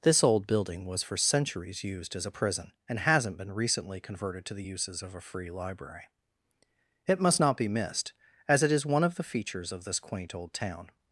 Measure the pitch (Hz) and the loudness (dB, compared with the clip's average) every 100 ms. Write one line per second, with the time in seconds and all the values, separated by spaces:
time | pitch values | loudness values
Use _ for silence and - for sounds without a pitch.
0 | 165 156 139 110 98 107 92 87 92 92 | 6 8 8 6 4 0 2 -6 -4 -4
1 | - 98 - 143 143 92 90 92 98 95 | -4 0 2 2 0 -4 -8 -8 -6 -6
2 | 82 92 95 - 107 87 - _ - 117 | -6 -6 -6 0 0 0 -8 _ -8 -2
3 | 156 156 113 85 98 98 117 - 98 95 | 4 4 2 -6 -8 -2 0 0 -4 -10
4 | - 98 98 90 - 101 98 92 - 87 | -10 -6 -6 -6 -10 -8 -8 -6 -6 -8
5 | 92 92 - 95 90 90 90 95 - 78 | -10 -12 -10 -10 -8 -6 -8 -8 -12 -14
6 | - _ _ _ _ _ _ _ _ _ | -18 _ _ _ _ _ _ _ _ _
7 | - 190 185 165 147 - 110 110 87 80 | 0 2 4 4 4 4 0 0 -2 -4
8 | - _ _ _ - 143 151 151 147 147 | -8 _ _ _ 2 4 6 4 4 2
9 | 175 175 170 120 101 92 87 92 95 92 | 2 0 -4 -4 -4 -8 -8 -8 -6 -6
10 | - 98 90 90 87 - 101 85 92 _ | -4 -8 -6 -10 -10 -6 -6 -6 -14 _
11 | _ | _